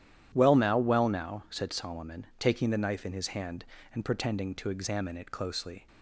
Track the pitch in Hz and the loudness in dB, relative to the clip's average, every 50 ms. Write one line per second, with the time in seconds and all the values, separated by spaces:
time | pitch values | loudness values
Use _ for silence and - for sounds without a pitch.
0 | _ - - - - - - 123 127 139 147 131 113 104 107 123 123 117 117 117 | _ -20 -20 -20 -20 -4 4 6 8 8 8 8 6 6 2 2 4 4 4 4
1 | 117 113 101 90 82 87 101 104 - - - - 104 92 - - - 90 85 82 | 4 2 0 -2 -4 -6 -8 -10 -12 -12 -6 -6 -6 -4 -4 -8 -8 -8 -8 -8
2 | 80 82 80 87 98 - - - - 123 117 - 127 113 110 104 104 101 104 95 | -8 -10 -10 -12 -14 -16 -14 2 2 2 2 4 0 0 2 0 0 -2 -2 -4
3 | - 98 90 95 90 - - 104 95 87 87 87 - - - - - - - 117 | -4 -6 -6 -6 -6 -6 -6 -6 -6 -6 -8 -10 -12 -16 -20 -20 -20 -10 -8 -6
4 | 107 - 120 - - 123 107 98 95 95 92 - - 104 95 95 98 - 104 104 | -2 -2 -2 -2 -2 -2 -2 -2 -4 -4 -6 -6 -6 -6 -6 -4 -4 -4 -4 -4
5 | 98 87 85 87 90 - - - 98 92 90 - - 90 87 95 - _ - - | -4 -6 -8 -10 -12 -12 -8 -6 -6 -6 -6 -8 -10 -10 -14 -14 -18 _ -20 -20